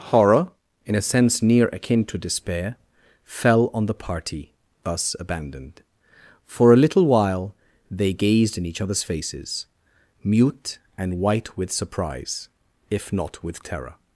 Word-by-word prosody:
Horror, 115 - +6 0.4
in 105 -4 -2
a 105 - +1
sense 120 +3 +3
near 115 +1 +5
akin 115 -3 0
to - - -8
despair, 90 +7 -4 0.5
fell 115 0 +3
on 110 -2 -1
the 110 - -2
party 80 -7 -9 0.3
thus 85 0 -2
abandoned. 75 -7 -10 0.6
For 120 0 +6
a - - +9
little 155 +7 +5
while 100 - +2 0.4
they 95 0 -1
gazed 110 +4 +2
in 90 - -5
each 85 +4 -7
other's 100 -1 -1
faces, 80 -4 -6 0.6
mute 125 +7 +1 0.2
and 90 -1 -5
white 105 +4 -1
with 95 0 -5
surprise, 95 - -5 0.4
if - - -5
not - - -5
with - - -10
terror. - - -10
105 Hz, 140 wpm, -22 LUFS, 90-115 Hz, 0.6 s, a